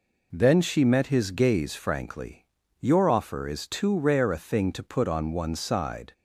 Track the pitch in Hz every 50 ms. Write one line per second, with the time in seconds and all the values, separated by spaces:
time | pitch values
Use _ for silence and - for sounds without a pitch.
0 | _ _ _ _ _ _ - 82 120 127 156 180 170 - - 156 139 120 123 131
1 | 135 - 139 127 107 95 92 87 127 127 113 87 73 69 - - - - 78 69
2 | 64 - - - 64 58 58 _ _ _ _ _ _ _ _ _ - 117 156 185
3 | 196 170 123 107 - - - 69 69 71 76 - - _ - - - 202 202 175
4 | 139 147 147 135 127 107 85 80 - - 120 110 95 92 - - 101 _ - 135
5 | 120 92 82 80 78 80 80 87 82 80 82 - - - 123 98 78 65 58 58
6 | 58 - _ _